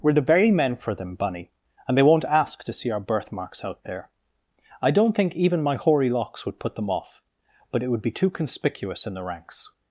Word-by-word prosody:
We're 150 Hz, -1 st, +4 dB
the 150 Hz, -, +5 dB
very 175 Hz, -, +5 dB
men 135 Hz, -10 st, +3 dB
for 115 Hz, -3 st, -5 dB
them, 90 Hz, -1 st, -10 dB
Bunny, 90 Hz, -3 st, -5 dB, 0.4 s
and 130 Hz, -, +1 dB
they -, -, +8 dB
won't 160 Hz, +2 st, +6 dB
ask 155 Hz, -1 st, +1 dB
to -, -, -7 dB
see 125 Hz, -, -2 dB
our 105 Hz, -2 st, -2 dB
birthmarks 105 Hz, +1 st, -5 dB
out -, -, -9 dB
there. -, -, -10 dB, 0.7 s
I 130 Hz, -, +3 dB
don't 215 Hz, +8 st, +4 dB
think 185 Hz, -5 st, +1 dB
even 180 Hz, -1 st, +2 dB
my 145 Hz, -1 st, +1 dB
hoary 145 Hz, -2 st, +3 dB
locks 120 Hz, -3 st, -4 dB
would -, -, -7 dB
put -, -, -6 dB
them -, -, -5 dB
off, -, -, -5 dB, 0.5 s
but 120 Hz, -, -1 dB
it 125 Hz, -, -3 dB
would 120 Hz, -3 st, -1 dB
be 115 Hz, -, -2 dB
too 190 Hz, -, +1 dB
conspicuous 160 Hz, -7 st, -2 dB
in -, -, -7 dB
the 95 Hz, -1 st, -8 dB
ranks." 85 Hz, -2 st, -9 dB
130 Hz, 225 wpm, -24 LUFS, 110-160 Hz, 0.7 s, they